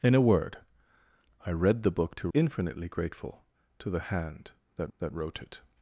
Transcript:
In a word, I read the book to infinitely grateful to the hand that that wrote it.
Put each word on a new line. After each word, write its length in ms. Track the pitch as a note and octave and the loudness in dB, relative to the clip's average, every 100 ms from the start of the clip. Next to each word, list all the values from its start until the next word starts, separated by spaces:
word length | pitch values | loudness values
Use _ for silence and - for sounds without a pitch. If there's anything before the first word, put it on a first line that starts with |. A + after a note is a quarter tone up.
In 120 | B2+ | 6
a 60 | C3 | 6
word, 360 | A#2+ F#2 - - _ _ _ _ _ _ _ _ | 6 4 2 -12 _ _ _ _ _ _ _ _
I 60 | - | -6
read 320 | E2 F#2 A2+ | 2 2 4
the 80 | G2+ | 0
book 240 | E2+ E2 | 0 -2
to 140 | - F2+ | -2 -2
infinitely 560 | C#3 D#3+ - F2 C2+ F2 | 0 0 -2 -6 -6 -8
grateful 560 | - E2+ - - - _ _ _ _ | -4 -6 -6 -14 -14 _ _ _ _
to 120 | - | -6
the 220 | F2 - | -4 -4
hand 400 | F#2+ D#2+ D#2+ - _ _ - | -4 -4 -10 -20 _ _ -8
that 160 | D#2 _ | -8 _
that 160 | D#2+ | -8
wrote 260 | D#2 D#2+ - | -6 -8 -8
it. 220 | - - _ _ | -16 -18 _ _